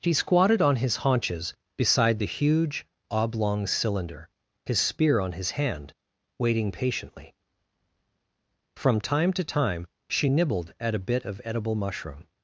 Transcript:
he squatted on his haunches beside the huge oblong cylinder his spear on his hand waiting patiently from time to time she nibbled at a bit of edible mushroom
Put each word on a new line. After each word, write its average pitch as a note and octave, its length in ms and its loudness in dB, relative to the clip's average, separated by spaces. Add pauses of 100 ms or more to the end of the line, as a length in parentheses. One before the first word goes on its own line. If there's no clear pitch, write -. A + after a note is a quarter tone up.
he E3+ 120 2
squatted F#3 480 4
on C#3+ 160 4
his A#2+ 200 0
haunches A#2 560 0 (240)
beside A2+ 420 2
the G#2 80 -2
huge D#3 600 0 (240)
oblong A2 560 0
cylinder F2 640 -4 (340)
his A#2+ 160 -2
spear D3 400 2
on F#2 140 -2
his F#2 180 -6
hand F2 400 -4 (460)
waiting A2+ 340 2
patiently - 640 -6 (1400)
from A2+ 240 2
time D#3+ 340 0
to F3 100 -2
time F#2+ 420 -2 (220)
she - 220 0
nibbled C3+ 520 0
at A#2 140 -2
a G#2 60 -2
bit A#2+ 260 -2
of G2+ 220 -8
edible A2+ 300 -2
mushroom G2 500 -6 (200)